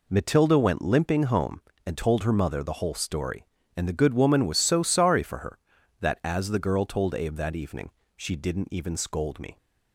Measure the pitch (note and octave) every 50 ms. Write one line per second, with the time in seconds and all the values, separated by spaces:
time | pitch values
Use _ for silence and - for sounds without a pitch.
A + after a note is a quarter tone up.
0 | _ _ F#2 G2 - - - D3+ D#3+ D#3 D#3+ D3 A#2+ G2 E2+ - - E2+ A2 D3
1 | E3 - D#3 D3+ D3+ B2 A#2+ F2+ C#2 - - - _ _ _ _ _ F#2 E2 -
2 | - A#2 A#2 A2+ G2 A#2 A2+ G2+ F#2 E2+ C#2+ C#2+ C#2+ C#2+ - - F#2 E2 D2 -
3 | - - - D#2 C2+ B1+ - - - _ _ _ _ _ _ F2 F2 F2+ F2 -
4 | C#3 C#3+ A#2+ B2 C3+ C#3 D3 C#3 B2 E2 D#2 - - - F3 E3+ E3+ - - F#3
5 | F3 F3+ E3+ G#2 - - - - - - - _ _ _ _ _ _ _ _ _
6 | - D#2 - _ - E2 E2+ F#2 F#2+ G2+ G#2+ G2+ F2+ F#2+ F#2+ G2 G2+ - - G2+
7 | G2 F#2 - - D#2+ D#2 D#2 D#2 D#2 D#2 D#2+ E2 D2 - - A#1 G1+ - _ _
8 | _ _ _ _ - - F#2 D2 D#2 F#2 E2 F#2+ F#2+ - - F2+ D2+ F2 E2 -
9 | - - - D#2+ D2+ D2+ C2+ - - - - _ _ _ _ _ _ _